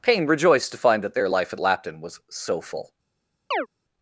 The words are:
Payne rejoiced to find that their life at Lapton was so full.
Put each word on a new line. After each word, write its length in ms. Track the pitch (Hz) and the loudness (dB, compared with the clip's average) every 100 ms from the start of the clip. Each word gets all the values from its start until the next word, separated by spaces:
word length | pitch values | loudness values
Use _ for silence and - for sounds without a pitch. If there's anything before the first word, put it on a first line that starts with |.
Payne 240 | - 220 | 2 2
rejoiced 460 | 151 156 170 135 - | 2 4 4 4 2
to 80 | 117 | 0
find 240 | 123 110 | 2 2
that 100 | 98 | 0
their 160 | - 95 | -2 0
life 240 | 95 90 | 0 -2
at 80 | 95 | -2
Lapton 440 | 95 92 87 80 | 0 0 -4 -12
was 180 | - - _ | -16 -18 _
so 320 | - - 85 | -14 -6 -6
full. 320 | - - - _ _ _ _ _ _ 370 277 _ _ _ | -6 -12 -12 _ _ _ _ _ _ -6 -6 _ _ _